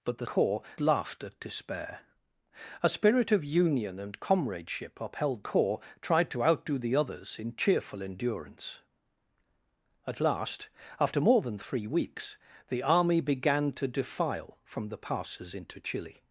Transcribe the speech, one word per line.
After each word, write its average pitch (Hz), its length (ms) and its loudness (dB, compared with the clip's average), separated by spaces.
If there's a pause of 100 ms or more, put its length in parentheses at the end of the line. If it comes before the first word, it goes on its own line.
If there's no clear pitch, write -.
But 120 160 -2
the 120 100 -4
corps 113 380 2 (180)
laughed 147 420 0
at 101 160 -12
despair; - 640 -8 (800)
a 170 60 4
spirit 233 420 4
of 190 140 4
union 143 560 2
and 101 200 -10
comradeship 104 800 -2
upheld 123 420 -4
corps 107 380 2 (220)
tried 165 300 2
to 117 120 -2
outdo 147 340 2
the 120 160 0
others 123 460 -2
in 117 160 -6
cheerful 131 480 0
endurance. 98 800 -6 (1200)
At 127 140 -6
last, 113 480 0 (320)
after 143 220 4
more 214 200 6
than 110 180 -4
three 107 280 -4
weeks, - 480 -4 (320)
the 123 160 -2
Army 170 380 4
began 143 500 2
to 135 160 -4
defile 127 760 -4
from 107 240 -6
the 104 80 -8
passes 92 580 -6
into 92 240 -10
Chile. 85 380 -6 (140)